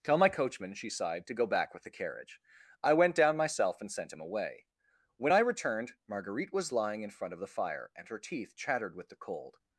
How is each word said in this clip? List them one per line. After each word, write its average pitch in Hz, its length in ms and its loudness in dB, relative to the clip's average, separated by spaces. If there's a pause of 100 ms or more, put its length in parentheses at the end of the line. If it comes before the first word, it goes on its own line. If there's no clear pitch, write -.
"Tell 151 140 4
my 190 120 8
coachman," 123 440 -2
she 107 160 -10
sighed, 87 380 -4
"to 131 60 -8
go 117 120 2
back 92 280 0
with 87 100 -16
the - 60 -14
carriage." 64 520 -10 (420)
I 147 100 6
went 170 220 6
down 156 220 6
myself 135 440 0
and 104 100 -10
sent 82 200 -8
him 78 80 -14
away. 82 460 -6 (520)
When 143 160 2
I 196 80 8
returned 135 540 -2 (140)
Marguerite 101 460 -6
was 175 180 -2
lying 107 300 0
in 104 80 -8
front 92 240 -8
of 85 60 -12
the 95 80 -6
fire, 76 460 -6
and 90 140 -18
her 113 100 -8
teeth 113 380 -8
chattered 113 400 -4
with 90 140 -12
the - 60 -18
cold. 73 440 -10 (180)